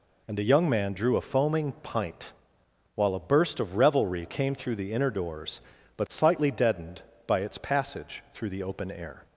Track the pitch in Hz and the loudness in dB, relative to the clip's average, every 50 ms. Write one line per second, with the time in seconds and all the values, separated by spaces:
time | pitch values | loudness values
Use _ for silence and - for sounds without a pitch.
0 | _ _ _ _ _ - 107 101 104 107 131 156 175 160 123 107 101 98 98 90 | _ _ _ _ _ -6 -4 -2 4 4 6 6 6 4 4 2 2 0 -2 0
1 | 107 123 120 95 - - - 131 143 151 156 160 151 143 - - - - - 117 | 2 2 2 2 0 2 2 2 2 2 2 0 -2 -2 -6 -8 -14 -4 -2 -2
2 | 101 82 - - - - - _ _ _ _ _ _ _ _ _ _ _ _ - | -2 -2 -6 -12 -18 -18 -18 _ _ _ _ _ _ _ _ _ _ _ _ 2
3 | 104 101 95 95 85 - 139 151 170 165 - - 117 87 92 104 127 151 143 139 | 2 2 2 0 0 4 4 4 4 2 0 -4 -4 -2 2 4 4 6 6 4
4 | 110 92 90 87 85 - - - 135 135 139 - - 127 117 98 95 98 110 123 | 2 2 -2 -4 -4 -6 -4 -2 -2 -2 -2 -4 -4 -4 -4 -4 -4 -4 -2 -2
5 | 139 135 107 98 87 85 78 78 73 - - - - - - _ _ _ _ - | -2 0 -2 -2 -4 -4 -6 -8 -10 -12 -12 -14 -18 -20 -20 _ _ _ _ -6
6 | 104 - - - 156 160 156 151 151 143 113 - 123 117 101 87 82 82 85 - | -4 -4 0 2 4 4 4 4 0 -2 2 2 2 2 2 0 -6 -12 -14 -16
7 | - - _ _ _ - 107 95 98 104 - - - - 143 143 135 - - - | -18 -20 _ _ _ 0 0 0 0 -4 -8 -10 -4 -2 0 0 0 -4 -10 -12
8 | - - - - - - _ - 117 101 92 98 92 95 95 - 95 95 90 90 | -12 -10 -14 -16 -16 -18 _ -8 -6 -6 -4 -4 -6 -6 -6 -6 -6 -6 -6 -8
9 | 85 78 69 - - _ _ | -10 -10 -12 -14 -20 _ _